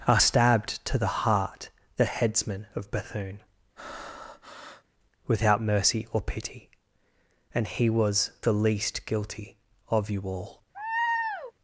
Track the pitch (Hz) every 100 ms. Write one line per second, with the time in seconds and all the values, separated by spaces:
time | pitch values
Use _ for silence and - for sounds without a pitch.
0 | - 117 - 123 120 113 - - - 120
1 | 101 - 120 104 95 - - _ _ -
2 | 120 - 113 107 - 101 104 - 101 107
3 | - 107 95 101 _ _ _ - - -
4 | - - - - - - - - _ _
5 | _ _ - 110 113 104 107 104 - 113
6 | - 110 - - - 113 - _ _ _
7 | _ _ _ _ _ - 107 - 117 113
8 | 107 101 - _ 117 104 110 104 - -
9 | - 107 104 - 101 _ _ _ _ 110
10 | 104 101 98 95 92 - _ 784 880 906
11 | 932 932 880 784 523 _